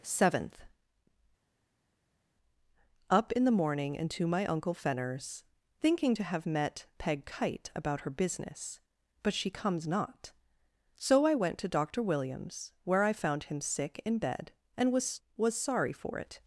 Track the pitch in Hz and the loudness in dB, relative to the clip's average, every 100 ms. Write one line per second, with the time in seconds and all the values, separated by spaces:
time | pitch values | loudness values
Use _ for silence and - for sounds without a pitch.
0 | - - 185 139 76 - - _ _ _ | -6 2 4 4 -4 -10 -20 _ _ _
1 | _ _ _ _ _ _ _ _ _ _ | _ _ _ _ _ _ _ _ _ _
2 | _ _ _ _ _ _ _ _ _ _ | _ _ _ _ _ _ _ _ _ _
3 | _ 185 226 240 254 220 156 143 143 143 | _ 2 4 4 6 6 4 2 -2 -2
4 | 160 - 170 175 202 160 175 175 147 127 | -4 0 0 2 0 0 -2 -2 -2 -2
5 | 127 131 - - _ _ _ _ 311 339 | -4 -6 -8 -14 _ _ _ _ 2 4
6 | 277 220 175 170 165 151 147 - - _ | 2 2 0 -2 -2 0 -2 -4 -18 _
7 | - 143 - - 202 - - - 151 143 | -4 -4 -6 -4 -4 -4 -10 -6 -4 -4
8 | 147 139 185 - - - - - _ _ | -6 -2 -2 -2 -10 -12 -14 -16 _ _
9 | _ _ 208 - 190 - 208 170 156 190 | _ _ -2 -2 -6 -4 -2 -2 -2 -2
10 | 143 - - _ _ _ _ _ _ _ | -2 -8 -20 _ _ _ _ _ _ _
11 | - 262 311 294 175 - 185 156 151 - | 6 6 8 4 0 -2 -2 0 0 -2
12 | 214 147 131 131 170 - - _ - 190 | 0 0 0 -6 -10 -12 -16 _ 2 4
13 | 208 214 160 147 - 147 - - 143 - | 4 2 0 -2 -4 -6 -4 -4 -6 -6
14 | 220 226 135 - - _ _ - 254 254 | -2 -2 -2 -4 -10 _ _ -2 2 2
15 | 254 - _ - 226 226 - 240 131 - | -2 -8 _ -2 0 0 -2 0 0 -2
16 | - - - - | -8 -8 -10 -14